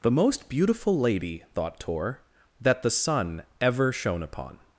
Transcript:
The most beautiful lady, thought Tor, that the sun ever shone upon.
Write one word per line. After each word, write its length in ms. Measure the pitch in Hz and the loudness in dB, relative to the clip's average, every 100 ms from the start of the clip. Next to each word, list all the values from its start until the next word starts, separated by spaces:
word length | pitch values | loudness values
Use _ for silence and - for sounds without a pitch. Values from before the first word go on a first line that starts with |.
The 80 | 117 | 4
most 400 | 135 226 269 - | 4 4 0 -4
beautiful 500 | 131 196 226 - 175 | 0 2 2 0 2
lady, 440 | 120 98 85 82 - | 2 0 -4 -10 -8
thought 260 | - 82 - | -6 -6 -6
Tor, 440 | - 80 95 131 _ _ _ _ | -6 -4 -4 -6 _ _ _ _
that 240 | 127 123 | 0 2
the 80 | 120 | 2
sun 540 | - - 147 85 82 - _ | 0 0 0 -2 -6 -12 _
ever 320 | 127 123 131 | 0 2 -2
shone 300 | 123 107 85 | 0 -4 -4
upon. 380 | 78 - 65 - _ | -6 -10 -14 -16 _